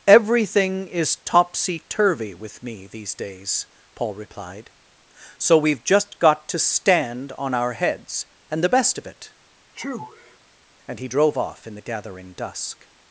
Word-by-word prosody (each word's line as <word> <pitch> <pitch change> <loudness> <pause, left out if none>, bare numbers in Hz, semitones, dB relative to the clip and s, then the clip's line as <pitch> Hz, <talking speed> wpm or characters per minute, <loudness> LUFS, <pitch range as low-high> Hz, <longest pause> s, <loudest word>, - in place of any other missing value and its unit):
"Everything 200 -3 +5
is 170 -4 0
topsy 175 0 +2
turvy 160 - 0
with 105 +6 -14
me, 110 -6 -11
these 105 -1 -7
days," 95 0 -4 0.3
Paul 110 -4 -5
replied: 100 0 -14 0.7
"so 165 -1 +6
we've 150 -6 0
just 200 +1 +2
got 155 -2 +4
to - - -2
stand 135 -7 +2
on 135 -1 -5
our 125 0 0
heads - - -3 0.2
and 155 +2 -3
the 180 +7 +3
best 260 0 +4
of - - -10
it." - - -16 1.5
And - - -10
he 130 - -7
drove 145 +4 +2
off - - -6
in 105 - -12
the 105 - -17
gathering 95 -5 -9
dusk. - - -8
135 Hz, 145 wpm, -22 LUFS, 110-175 Hz, 1.5 s, so